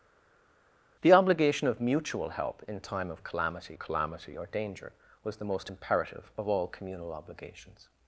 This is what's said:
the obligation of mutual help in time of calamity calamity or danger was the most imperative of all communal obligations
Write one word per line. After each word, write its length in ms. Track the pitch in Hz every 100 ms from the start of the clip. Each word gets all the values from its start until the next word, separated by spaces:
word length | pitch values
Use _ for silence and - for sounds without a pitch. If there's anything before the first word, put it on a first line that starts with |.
| _ _ _ _ _ _ _ _ _ _
the 120 | 160
obligation 560 | 185 185 165 147 139 139
of 120 | 104
mutual 480 | 120 143 156 101 80
help 360 | 87 71 - -
in 140 | 101
time 280 | - 98 90
of 140 | 80
calamity 560 | - 85 82 85 - 82
calamity 600 | - 82 78 85 - 76
or 100 | 90
danger 460 | 107 107 98 - _ - -
was 140 | 110 -
the 80 | 104
most 240 | 95 -
imperative 640 | 92 - 95 80 - -
of 120 | - 104
all 180 | 101
communal 480 | 87 - 95 92 85
obligations 760 | 78 78 85 78 - - - - _